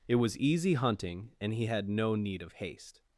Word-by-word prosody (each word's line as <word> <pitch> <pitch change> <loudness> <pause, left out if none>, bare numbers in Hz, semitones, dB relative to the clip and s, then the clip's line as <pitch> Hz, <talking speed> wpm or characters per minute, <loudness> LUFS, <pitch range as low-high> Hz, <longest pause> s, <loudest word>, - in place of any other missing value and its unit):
It 120 - +4
was 120 -2 +3
easy 170 +6 +4
hunting, 110 - -1
and 105 +1 -1
he 115 0 0
had 110 -3 -1
no 110 +1 +2
need 100 -4 -2
of 85 - -15
haste. - - -10
110 Hz, 210 wpm, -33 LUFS, 100-120 Hz, -, It